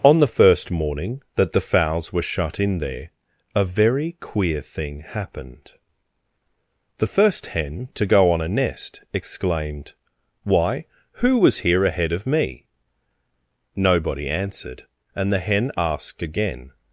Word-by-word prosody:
On 145 +4 +8
the 145 -7 +3
first - - +6
morning 80 - -3
that - - +2
the - - +3
fowls 80 +1 0
were - - -1
shut - - -3
in 100 -2 0
there, 80 - -7 0.4
a 100 - +2
very 120 - +1
queer 85 -8 -2
thing 75 0 -8
happened. 65 -4 -10 1.3
The - - +1
first 205 -1 +3
Hen 80 - -5
to 105 - 0
go 95 -2 +6
on 85 -1 +1
a 80 - -3
nest - - -2
exclaimed, 75 -5 -3 0.5
"Why, - - +1 0.4
who 250 0 +4
was - - +5
here 90 +2 +4
ahead 85 -3 0
of 95 +8 -4
me?" 130 - -1 1.1
Nobody 85 -7 +1
answered, 80 -6 -5 0.3
and 100 +1 -1
the 95 - +1
Hen 105 +7 0
asked 80 -4 -2
again. 75 -7 -4
90 Hz, 140 wpm, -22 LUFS, 75-105 Hz, 1.3 s, On